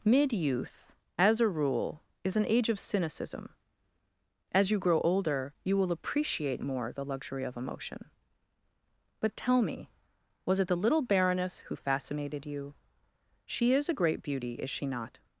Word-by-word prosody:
Mid 265 +5 +5
youth, 145 - -2 0.2
as 210 +6 +6
a 230 - +6
rule, 150 - -1 0.2
is 190 +2 -1
an 215 - +4
age 230 +1 +3
of 220 -3 +1
cynicism. 175 -8 -3 1.0
As 195 +1 +4
you 210 - +3
grow 175 -3 +4
older, 155 -7 +1
you 195 +1 +2
will 190 -2 +2
appreciate 170 - -1
more 130 -4 -3
the 140 +1 -6
luxury 135 -1 -5
of 125 - -5
emotion. 125 +2 -7 1.1
But 220 -1 -1
tell 250 0 +4
me, - - -3 0.5
was 190 +1 +2
it 190 - +3
the 180 0 0
little 305 +8 +4
Baroness 185 -4 +2
who - - -4
fascinated 145 +2 -3
you? 145 -1 -6 0.7
She 240 +1 +2
is 285 +4 +2
a - - +4
great 170 - +1
beauty, 125 -4 -3
is 130 - -4
she 140 - -2
not?" 120 -4 -6
175 Hz, 160 wpm, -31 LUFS, 140-210 Hz, 1.1 s, as